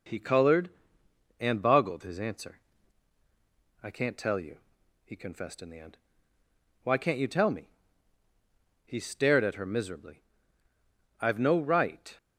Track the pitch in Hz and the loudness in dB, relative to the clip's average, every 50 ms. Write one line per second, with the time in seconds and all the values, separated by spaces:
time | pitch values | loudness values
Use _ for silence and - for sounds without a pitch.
0 | _ - 117 107 - - 131 131 135 143 156 175 175 180 _ _ _ _ _ _ | _ -10 -10 -10 -2 2 4 6 6 6 4 2 0 -6 _ _ _ _ _ _
1 | _ _ _ _ _ _ _ _ 120 120 120 104 95 117 135 143 117 95 87 78 | _ _ _ _ _ _ _ _ -2 -2 -2 0 4 6 6 6 6 2 -8 -10
2 | - 87 87 90 107 113 101 - - 95 - _ _ _ _ _ _ _ _ _ | -10 -10 -8 -8 -8 -8 -8 -10 -16 -18 -18 _ _ _ _ _ _ _ _ _
3 | _ _ _ _ _ _ _ _ _ _ _ _ _ _ _ _ - 107 - - | _ _ _ _ _ _ _ _ _ _ _ _ _ _ _ _ -16 -16 -6 -4
4 | 127 123 117 - - 113 104 95 85 73 69 - _ _ _ _ _ _ _ _ | -4 -4 -4 -4 -2 -2 0 0 -4 -8 -16 -18 _ _ _ _ _ _ _ _
5 | _ _ 110 - - 98 85 - 92 82 - - 90 85 80 80 80 80 80 _ | _ _ -16 -12 -12 -12 -10 -10 -12 -12 -12 -16 -16 -16 -16 -18 -18 -20 -20 _
6 | _ _ _ _ _ _ _ _ _ _ _ _ _ _ _ _ _ 123 131 131 | _ _ _ _ _ _ _ _ _ _ _ _ _ _ _ _ _ 0 0 2
7 | - 170 151 123 139 120 - 165 208 208 135 80 76 _ _ _ _ _ _ _ | 2 -2 -2 0 -4 -2 2 2 2 2 0 -4 -10 _ _ _ _ _ _ _
8 | _ _ _ _ _ _ _ _ _ _ _ _ _ _ _ _ _ _ 127 117 | _ _ _ _ _ _ _ _ _ _ _ _ _ _ _ _ _ _ -8 -8
9 | - - - _ 139 139 147 135 110 101 90 101 98 92 104 117 107 92 87 73 | -8 -8 -4 _ 4 4 6 4 4 0 -4 -4 -8 -4 -2 -4 -4 -4 -10 -14
10 | - 80 78 _ _ _ _ _ _ _ _ _ _ _ _ _ _ _ _ _ | -14 -18 -20 _ _ _ _ _ _ _ _ _ _ _ _ _ _ _ _ _
11 | _ _ _ _ - 113 110 110 127 139 170 170 147 139 165 170 139 87 - - | _ _ _ _ -2 -2 0 2 2 2 2 2 2 2 2 2 2 0 -4 -14
12 | _ - - _ _ _ _ | _ -20 -20 _ _ _ _